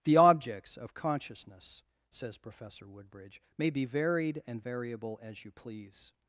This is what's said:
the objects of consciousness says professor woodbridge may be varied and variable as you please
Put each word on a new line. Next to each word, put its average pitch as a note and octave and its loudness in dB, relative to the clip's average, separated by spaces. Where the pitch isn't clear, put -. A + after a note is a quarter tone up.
the D#3 6
objects D3 6
of A#2 -12
consciousness - -6
says A2+ -12
professor G#2 -16
woodbridge G2 -20
may D#3 2
be C#3 0
varied D#3 0
and A#2 -8
variable A#2 -6
as A2 -14
you G#2 -16
please G#2+ -16